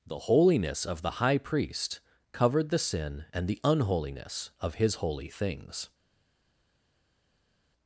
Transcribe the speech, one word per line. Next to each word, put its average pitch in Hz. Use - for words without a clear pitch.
The 76
holiness 120
of 85
the 87
high 135
priest -
covered 147
the 165
sin 76
and 90
the 101
unholiness 92
of 85
his 110
holy 76
things. -